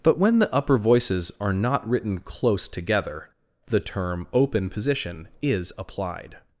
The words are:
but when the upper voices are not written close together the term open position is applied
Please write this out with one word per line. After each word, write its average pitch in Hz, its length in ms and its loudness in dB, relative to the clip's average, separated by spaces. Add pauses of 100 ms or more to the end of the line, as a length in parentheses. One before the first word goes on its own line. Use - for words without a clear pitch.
but 160 140 4
when 226 220 4
the - 140 2
upper 139 240 4
voices 104 600 2
are 101 140 0
not 113 340 0
written 107 320 -2
close - 480 -2
together 87 640 -4 (380)
the 110 120 2
term 90 540 -4
open 120 360 2
position 104 580 -4 (140)
is 101 360 -2
applied - 640 -10 (180)